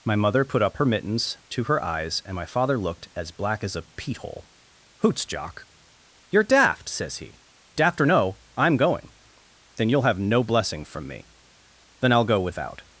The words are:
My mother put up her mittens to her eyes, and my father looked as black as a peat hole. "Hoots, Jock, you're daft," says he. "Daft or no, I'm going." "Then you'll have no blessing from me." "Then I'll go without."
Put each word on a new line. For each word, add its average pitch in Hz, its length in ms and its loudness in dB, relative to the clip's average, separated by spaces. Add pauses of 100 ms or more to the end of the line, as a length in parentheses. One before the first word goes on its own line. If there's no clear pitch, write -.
My 110 120 0
mother 104 280 4
put 135 180 0
up 98 160 0
her - 80 2
mittens 113 520 -2 (120)
to 120 160 -4
her 151 180 0
eyes, 82 420 -4
and 98 100 -8
my 87 100 -6
father 131 340 0
looked 87 360 -6
as 85 160 -8
black 101 320 -4
as 101 120 -6
a 82 80 -6
peat - 340 -10
hole. - 280 -12 (520)
"Hoots, - 280 0
Jock, - 420 -10 (640)
you're 208 140 2
daft," 262 460 2
says - 280 -6
he. - 220 -16 (360)
"Daft 160 260 2
or 143 40 4
no, 117 320 2 (200)
I'm 147 200 4
going." 139 340 0 (640)
"Then 113 140 0
you'll 139 120 4
have 117 180 2
no 110 240 2
blessing 110 420 0
from 76 220 -12
me." 64 200 -14 (720)
"Then 127 120 2
I'll 120 140 6
go 104 160 4
without." 87 420 -6 (160)